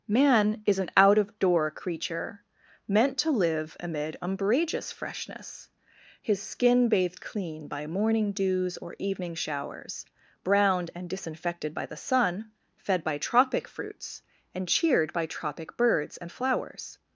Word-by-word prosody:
Man 220 -3 +4
is 200 -2 +3
an 190 - -2
out 195 +2 +9
of 210 0 +1
door 170 -5 +3
creature, 175 +4 -5 0.4
meant 230 +7 +3
to 315 +1 +3
live 160 - 0
amid 155 -2 -4
umbrageous 200 - 0
freshness, - - -9 0.5
his 205 -3 0
skin 245 +2 +3
bathed 180 -4 +1
clean 160 -7 -6
by 145 +1 -6
morning 210 +4 +1
dews 185 -2 0
or 170 - -10
evening 185 -3 -3
showers, 145 -3 -5 0.4
browned 190 -3 +3
and 175 0 -8
disinfected 170 -3 -5
by - - -4
the - - -10
sun, 220 -5 0 0.3
fed 190 -5 -1
by 155 -2 -1
tropic 250 - +3
fruits, - - -9 0.3
and 185 0 -4
cheered 175 - +3
by 165 -1 0
tropic 160 0 -7
birds 235 -11 +2
and 170 -1 -10
flowers. 260 +4 -3
190 Hz, 140 wpm, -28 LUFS, 165-215 Hz, 0.5 s, out